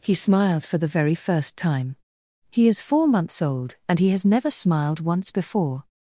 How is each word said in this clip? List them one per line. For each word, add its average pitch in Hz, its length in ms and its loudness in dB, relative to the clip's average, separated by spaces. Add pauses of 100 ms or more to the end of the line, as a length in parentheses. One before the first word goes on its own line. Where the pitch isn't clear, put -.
He 196 140 0
smiled 190 480 2
for - 160 -4
the 160 80 -2
very 151 260 0
first 165 440 -2
time. 135 380 -4 (540)
He 233 180 2
is 220 140 2
four 311 260 2
months 196 320 0
old 131 360 -4 (120)
and 175 120 0
he 190 120 4
has 190 140 0
never 233 260 2
smiled 156 520 0
once 175 280 -2
before. 160 540 -4 (200)